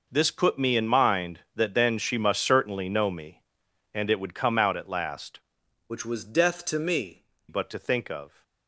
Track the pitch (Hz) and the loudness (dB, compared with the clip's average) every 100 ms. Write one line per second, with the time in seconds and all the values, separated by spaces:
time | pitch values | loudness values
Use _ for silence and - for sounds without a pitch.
0 | _ 135 160 - 180 - 131 117 110 127 | _ 0 0 2 0 2 0 2 2 4
1 | 120 98 87 82 _ 107 107 104 120 110 | 4 2 -2 -10 _ -2 0 2 2 0
2 | - 120 104 98 - 131 107 98 92 104 | -2 0 2 2 4 2 2 -6 -2 0
3 | 104 87 78 - _ _ _ _ _ 107 | 0 -2 -12 -18 _ _ _ _ _ -6
4 | 104 104 95 - 127 113 101 87 85 90 | 0 0 -2 -2 0 4 2 0 -4 -4
5 | 80 71 - - _ _ _ _ _ 117 | -4 -6 -14 -20 _ _ _ _ _ -10
6 | 113 117 98 147 175 170 - 156 165 165 | -6 -8 -2 2 2 0 -4 -4 -2 -2
7 | 92 - _ _ - 95 95 101 - 123 | -4 -12 _ _ -6 -4 -4 -6 -2 -2
8 | - 78 71 _ _ _ | -2 -10 -10 _ _ _